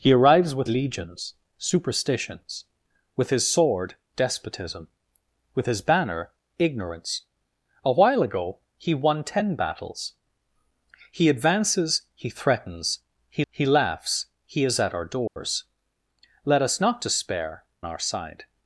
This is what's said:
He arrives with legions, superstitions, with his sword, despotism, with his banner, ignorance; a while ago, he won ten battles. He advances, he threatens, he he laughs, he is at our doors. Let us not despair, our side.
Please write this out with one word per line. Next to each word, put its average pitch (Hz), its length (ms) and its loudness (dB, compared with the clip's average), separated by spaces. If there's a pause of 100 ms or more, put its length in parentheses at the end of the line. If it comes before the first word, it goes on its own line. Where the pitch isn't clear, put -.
He 135 120 6
arrives 143 420 6
with 127 140 -2
legions, 113 640 -4 (240)
superstitions, - 1080 -4 (500)
with 127 140 0
his 123 200 2
sword, 104 460 2 (200)
despotism, 95 760 -6 (680)
with 131 100 -2
his 110 160 -2
banner, 117 480 0 (300)
ignorance; 98 640 -4 (600)
a 131 80 2
while 208 300 4
ago, 95 380 -4 (180)
he 170 160 -2
won 151 300 0
ten 208 320 -2
battles. - 580 -6 (960)
He 170 180 2
advances, 160 760 2 (120)
he - 160 -8
threatens, - 680 -2 (280)
he - 200 -4
he - 160 -2
laughs, 135 600 0 (180)
he 143 200 -2
is 123 160 0
at 98 120 0
our 87 120 -4
doors. - 640 -6 (800)
Let 143 180 4
us - 180 -2
not 233 200 2
despair, 82 640 -4 (200)
our 82 140 -8
side. 82 460 -8 (220)